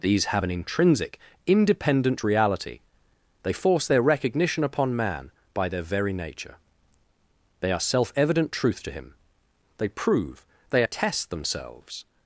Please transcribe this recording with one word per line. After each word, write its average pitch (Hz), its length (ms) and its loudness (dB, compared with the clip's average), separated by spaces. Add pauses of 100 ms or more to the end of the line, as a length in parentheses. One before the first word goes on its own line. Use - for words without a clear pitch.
These 98 240 2
have 101 180 -2
an 90 80 -2
intrinsic, 101 680 2 (280)
independent 156 760 2
reality; 104 580 0 (640)
they 92 100 -2
force 180 340 2
their 131 140 4
recognition 151 640 0
upon 135 340 -2
man 92 340 -4 (220)
by 92 160 -2
their 87 140 -4
very 98 300 -2
nature; 85 440 -10 (1040)
they 92 100 -2
are 87 80 0
self 127 380 0
evident 156 340 2
truth - 320 -2
to - 80 -8
him; 67 240 -14 (600)
they 107 100 -4
prove, 98 560 -2 (280)
they 127 120 2
attest - 480 -2
themselves. 64 800 -10 (180)